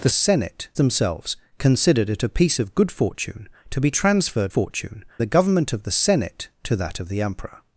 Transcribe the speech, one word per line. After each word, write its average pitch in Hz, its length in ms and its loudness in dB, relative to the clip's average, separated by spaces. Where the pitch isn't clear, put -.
The - 100 2
senate - 640 -2
themselves 117 640 0
considered 131 500 4
it 104 140 -4
a 117 80 -2
piece - 300 2
of 98 160 -4
good 190 160 2
fortune - 580 -6
to 131 100 -2
be 143 80 2
transferred 175 640 0
fortune - 580 -4
the 117 80 -2
government 175 480 2
of 107 100 -6
the 101 80 -8
senate - 560 -2
to 113 140 0
that 87 240 -6
of 87 80 -10
the 101 120 -4
Emperor. - 420 -6